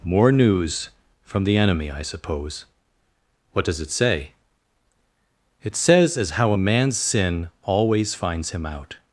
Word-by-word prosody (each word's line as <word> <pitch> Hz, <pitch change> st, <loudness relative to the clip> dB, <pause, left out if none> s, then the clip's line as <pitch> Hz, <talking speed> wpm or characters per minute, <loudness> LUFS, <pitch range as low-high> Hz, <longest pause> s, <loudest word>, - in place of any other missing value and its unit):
"More 100 Hz, +8 st, +4 dB
news 100 Hz, -, +2 dB, 0.3 s
from 100 Hz, -, -3 dB
the 100 Hz, +1 st, +2 dB
enemy, 85 Hz, -8 st, +1 dB
I 70 Hz, +1 st, -10 dB
suppose. 75 Hz, 0 st, -8 dB, 0.9 s
What -, -, -2 dB
does 90 Hz, -2 st, -3 dB
it 80 Hz, -1 st, -9 dB
say?" 80 Hz, -7 st, 0 dB, 1.3 s
"It 105 Hz, 0 st, -8 dB
says 170 Hz, +5 st, +5 dB
as -, -, -2 dB
how 115 Hz, -2 st, +2 dB
a 105 Hz, -, +2 dB
man's 115 Hz, +6 st, +2 dB
sin 90 Hz, -6 st, 0 dB
always 105 Hz, +1 st, +1 dB
finds 85 Hz, -2 st, -5 dB
him 85 Hz, -3 st, -7 dB
out." 75 Hz, -3 st, -12 dB
100 Hz, 145 wpm, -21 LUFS, 80-110 Hz, 1.3 s, says